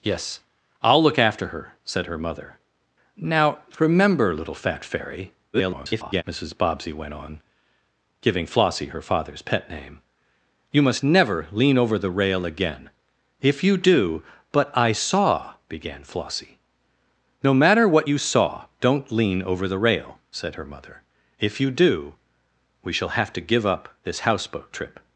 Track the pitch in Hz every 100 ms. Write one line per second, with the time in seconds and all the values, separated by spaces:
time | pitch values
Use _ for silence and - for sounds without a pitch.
0 | 107 87 - - _ _ _ _ 113 143
1 | 156 127 113 - 87 80 - _ - 95
2 | 85 82 82 73 - - _ _ _ _
3 | _ - 156 160 151 - _ - 160 175
4 | 202 160 101 78 80 73 - 78 - 80
5 | 71 76 95 _ _ - 92 90 - 110
6 | - 92 87 85 78 - 87 76 85 78
7 | 76 76 71 78 _ _ _ _ _ _
8 | _ _ 117 90 82 120 95 - 71 82
9 | - 87 76 71 - 104 - 78 69 76
10 | _ _ _ _ _ _ _ 147 139 117
11 | 139 185 131 85 80 101 143 131 117 104
12 | 95 90 98 92 87 82 90 73 - _
13 | _ _ _ _ 135 143 190 190 185 165
14 | 90 80 - - _ 143 131 127 120 107
15 | - 196 185 80 - - _ 82 78 69
16 | - 90 69 - - _ _ _ _ _
17 | _ _ _ _ 139 135 160 214 226 156
18 | 143 143 - 123 82 - - _ 123 139
19 | - 113 107 92 95 92 95 95 113 90
20 | - - _ - 85 82 71 71 - -
21 | _ _ _ _ 107 - 135 127 175 90
22 | 71 - _ _ _ _ _ _ 95 -
23 | 90 117 101 - 87 117 104 85 - _
24 | 87 85 - 104 - - - - - -
25 | _